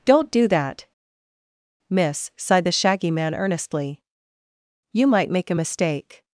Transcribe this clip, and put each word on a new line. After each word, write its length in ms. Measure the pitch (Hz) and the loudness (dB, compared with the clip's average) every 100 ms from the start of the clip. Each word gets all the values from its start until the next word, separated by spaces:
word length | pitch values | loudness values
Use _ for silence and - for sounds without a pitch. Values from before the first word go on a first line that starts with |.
"Don't 260 | - 285 302 | 4 2 4
do 160 | 233 233 | 0 2
that, 380 | 170 139 - - _ _ _ _ _ _ _ _ _ _ | 0 -2 -12 -20 _ _ _ _ _ _ _ _ _ _
miss," 420 | 185 160 147 - - | 0 0 -2 -12 -12
sighed 280 | - 185 | 2 2
the 80 | 175 | 2
shaggy 400 | - 190 196 175 | 0 0 0 -2
man 240 | 160 160 | -2 -2
earnestly; 640 | - 196 165 - 156 143 143 _ _ _ _ _ _ _ _ _ | -4 -4 -4 -4 -6 -6 -10 _ _ _ _ _ _ _ _ _
"you 140 | 208 277 | 0 4
might 240 | 214 170 | 2 2
make 180 | 180 - | -2 -2
a 60 | |
mistake." 720 | 170 160 - 170 143 - - _ | -4 -4 -2 -2 -2 -8 -20 _